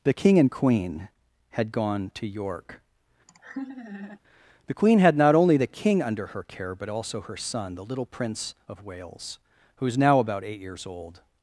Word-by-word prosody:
The 135 Hz, -, +3 dB
king 195 Hz, +6 st, +5 dB
and 135 Hz, -5 st, +6 dB
queen 115 Hz, -10 st, -1 dB, 0.4 s
had 110 Hz, -2 st, -4 dB
gone 105 Hz, -4 st, -4 dB
to -, -, -8 dB
York. 100 Hz, -2 st, -10 dB, 1.9 s
The -, -, -5 dB
queen 220 Hz, 0 st, +5 dB
had 170 Hz, -5 st, +6 dB
not 150 Hz, 0 st, +6 dB
only 165 Hz, -2 st, +6 dB
the 125 Hz, -, +1 dB
king 200 Hz, -, 0 dB
under 110 Hz, -7 st, -6 dB
her -, -, -11 dB
care, 95 Hz, -1 st, -11 dB
but 100 Hz, +2 st, -12 dB
also 110 Hz, -1 st, -7 dB
her -, -, -14 dB
son, 90 Hz, -2 st, -7 dB
the 95 Hz, -, -13 dB
little 130 Hz, +3 st, -7 dB
Prince 115 Hz, -2 st, -7 dB
of 100 Hz, -, -16 dB
Wales, 90 Hz, -3 st, -13 dB, 0.4 s
who 130 Hz, -, -4 dB
is 125 Hz, 0 st, -4 dB
now 140 Hz, 0 st, +6 dB
about 105 Hz, -5 st, -3 dB
eight 105 Hz, +1 st, -11 dB
years 95 Hz, -2 st, -13 dB
old. 90 Hz, -1 st, -15 dB
110 Hz, 180 wpm, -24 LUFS, 95-140 Hz, 1.9 s, and